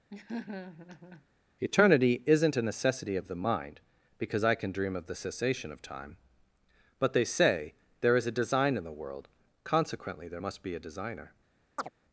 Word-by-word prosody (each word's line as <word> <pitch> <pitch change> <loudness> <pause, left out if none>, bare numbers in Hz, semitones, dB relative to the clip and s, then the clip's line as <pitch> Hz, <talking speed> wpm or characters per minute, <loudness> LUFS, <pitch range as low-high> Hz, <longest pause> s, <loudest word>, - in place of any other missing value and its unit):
Eternity 135 -12 +6
isn't 155 -1 +5
a 120 - +2
necessity 115 -2 -1
of 90 +1 -4
the - - -7
mind, 90 -7 -3 0.4
because 110 0 -3
I 115 0 +5
can 100 -2 -6
dream 95 0 -3
of 90 - -8
the - - -7
cessation 125 -9 -3
of 75 - -16
time. - - -13 0.8
But - - +1
they - - +5
say - - +3 0.3
there 120 0 +5
is 120 -2 +2
a 120 - -2
design 130 +3 +2
in 105 - -5
the 80 - -11
world, 70 -2 -11 0.4
consequently 155 - -2
there 85 0 -10
must 100 +2 -8
be 95 -3 -6
a - - -7
designer. - - -10
115 Hz, 160 wpm, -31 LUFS, 90-130 Hz, 0.8 s, Eternity